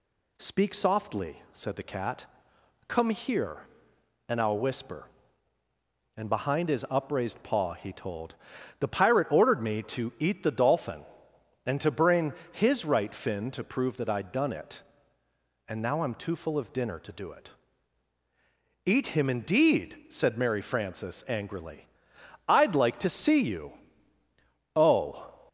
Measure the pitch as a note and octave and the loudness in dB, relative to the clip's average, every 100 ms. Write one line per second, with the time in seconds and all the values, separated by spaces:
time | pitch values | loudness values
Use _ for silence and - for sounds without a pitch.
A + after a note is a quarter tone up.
0 | _ _ _ _ - - G3+ - F#3+ G3+ | _ _ _ _ -4 0 0 2 2 2
1 | - G#2+ E2 - - - G#2+ G2+ - G2+ | -2 -8 -8 -10 -20 -10 -8 -8 -8 -6
2 | G2 - - _ _ _ _ _ - - | -6 -8 -16 _ _ _ _ _ -2 0
3 | A#3 G#3 - A3 F#2+ D2 - _ _ _ | 0 -2 -2 -2 -2 -8 -18 _ _ _
4 | _ _ - A#2+ A2 G#2 C3 B2+ - D2+ | _ _ -6 0 2 2 -2 -4 -10 -14
5 | - _ _ _ _ _ _ _ _ _ | -16 _ _ _ _ _ _ _ _ _
6 | _ - A2 A2 D3 D3 E3+ C3 - C3+ | _ -12 -4 -2 0 0 0 -2 0 -2
7 | - C#3+ A#2+ - - A2 F2+ E2+ G2+ - | 0 -2 -2 -6 -2 -2 0 -6 -12 -10
8 | F#2+ E2 E2+ - - - - _ C3+ - | -10 -8 -12 -16 -20 -20 -20 _ -4 4
9 | G3 A3+ D#3+ D3+ A#3 E3+ A2 G#2+ G#2+ - | 6 6 4 6 6 4 0 -4 -4 -6
10 | A#2 - E3 - D#3+ A#2 B2+ D#3 - D#2 | -6 -2 -2 0 -2 4 4 4 0 -12
11 | - - _ _ _ _ - C#3 D#3 B2 | -14 -20 _ _ _ _ -4 0 -2 2
12 | E3+ F3 D3+ - - - A3 C#4 D#3+ B2 | 4 4 2 -6 -16 0 2 2 2 2
13 | G#2 - B2 G2+ A#2 C3 - - B2+ A2+ | 0 -4 -4 -2 -4 -8 -8 -2 -2 -2
14 | A2 G#2 F#2 B2+ C#3 D#2+ - - _ _ | -2 -2 -4 -4 -4 -6 -10 -18 _ _
15 | _ _ _ _ _ _ - A2 A2+ D3 | _ _ _ _ _ _ -10 -4 -2 -2
16 | D3+ A2 - E3+ D#3+ D3+ A2+ C3 A#2+ E2 | -4 -4 -6 -4 -2 -4 -4 -4 -4 -6
17 | - F2 F#2 - - - _ _ _ _ | -12 -12 -12 -12 -20 -20 _ _ _ _
18 | _ _ _ _ _ _ _ _ - A#3+ | _ _ _ _ _ _ _ _ 0 2
19 | - D#3+ C3+ B2 G#2+ G#3+ D#4+ E3+ F2 - | 2 0 0 -2 0 4 6 4 -2 -16
20 | - - C3+ A2 B2 G#2 - B2 G2 F2 | -16 0 0 2 0 -2 -2 -2 -2 -6
21 | F#2+ - - A2 G2+ G2 E2 D2 - _ | -10 -10 -6 -6 -6 -10 -10 -16 -20 _
22 | _ - - - - A3 D4+ D3+ A#2+ - | _ -20 -20 -10 2 4 6 4 2 2
23 | F#3 - - D4+ E3+ F2 D2 - _ _ | -4 0 4 4 2 -4 -8 -16 _ _
24 | _ _ _ _ _ _ _ D#3 D#3+ A2+ | _ _ _ _ _ _ _ 4 6 6
25 | D2 - - - - | 2 -10 -16 -20 -20